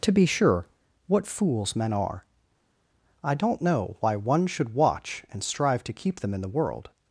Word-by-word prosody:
"To 215 - +4
be 195 -2 +7
sure, 90 - +3 0.4
what 205 +2 +2
fools 120 - 0
men 110 -1 -1
are! 100 -3 -3 1.0
I 140 - 0
don't 215 +7 0
know 165 -11 0
why 110 -1 +2
one 140 - +2
should 150 -10 -3
watch 155 +2 +1
and 100 - -10
strive 135 +2 +1
to 115 - -7
keep 190 - -4
them 100 0 -3
in 95 - -5
the 95 - -8
world. - - -2
130 Hz, 185 wpm, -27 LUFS, -, 1.0 s, be